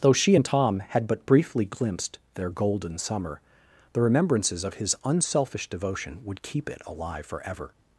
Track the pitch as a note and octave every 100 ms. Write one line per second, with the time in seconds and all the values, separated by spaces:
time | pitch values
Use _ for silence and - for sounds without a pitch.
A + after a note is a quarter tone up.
0 | C#3 B2+ - F#3+ B2+ C#3 B2+ G2 G2 A#2+
1 | A2+ A2+ - C3+ E3 B2 G2+ - A#2 F2
2 | - - _ - F2+ F2 G#2 G2+ F2 E2
3 | - G#2+ E2+ C#2+ _ _ _ _ _ A#2+
4 | A#2+ C3 F3+ A#2 - F2 F#2+ - G#2 -
5 | C3 E3+ - D#3 C3+ G#2+ - F2+ F#2+ F#2+
6 | - F2+ G2+ F#2+ - D3 - - - D#2+
7 | E2 D#2 D2+ D#2 F#2+ F#2 C#2+ _ _